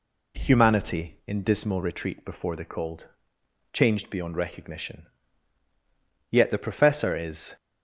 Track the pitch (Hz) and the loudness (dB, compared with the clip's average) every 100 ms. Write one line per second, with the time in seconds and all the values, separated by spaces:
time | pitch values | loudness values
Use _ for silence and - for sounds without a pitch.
0 | _ _ _ - - 123 113 107 - 87 | _ _ _ -6 2 6 6 4 0 -4
1 | 80 - - 104 95 104 110 92 87 - | -6 -12 -6 -4 2 2 2 -2 -4 -4
2 | 95 - - - 92 82 85 - 82 82 | -8 -8 -14 -6 -6 -6 -8 -6 -6 -8
3 | - _ _ _ _ _ _ - 123 104 | -18 _ _ _ _ _ _ 2 2 2
4 | - 95 85 85 87 - 85 78 - - | -4 -8 -6 -4 -4 -8 -14 -12 -12 -14
5 | 82 _ _ _ _ _ _ _ _ _ | -20 _ _ _ _ _ _ _ _ _
6 | _ _ _ 120 113 - - - 147 143 | _ _ _ 4 4 2 -4 2 2 4
7 | 104 82 82 80 - - _ _ | 0 -2 -4 -4 -6 -8 _ _